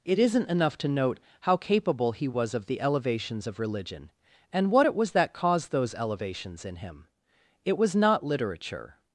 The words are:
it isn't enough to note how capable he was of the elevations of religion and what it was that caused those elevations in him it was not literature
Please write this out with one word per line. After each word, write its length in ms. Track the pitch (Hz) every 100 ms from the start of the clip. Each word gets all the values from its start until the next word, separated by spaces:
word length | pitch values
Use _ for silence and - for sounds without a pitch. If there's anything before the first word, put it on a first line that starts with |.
it 140 | - 190
isn't 320 | 240 240 185
enough 280 | 175 156 -
to 80 | 143
note 320 | 139 131 - _ _
how 160 | - 180
capable 560 | - 208 190 127 120
he 160 | 110 139
was 260 | 120 117
of 120 | 120 101
the 140 | 131
elevations 680 | 139 143 127 113 - 113 117
of 140 | 104
religion 520 | 110 104 92 78 73 _ _ _ _
and 200 | 185 196
what 140 | 247
it 100 | 277
was 180 | 196 226
that 220 | 190 165
caused 380 | - 175 175 -
those 220 | 143 123
elevations 720 | 90 113 101 101 92 98 85
in 140 | 101 87
him 320 | 90 73 76 _ _ _ _ _
it 140 | - 180
was 180 | 220 190
not 280 | 214 214
literature 720 | 143 147 110 82 - 78 57 _ _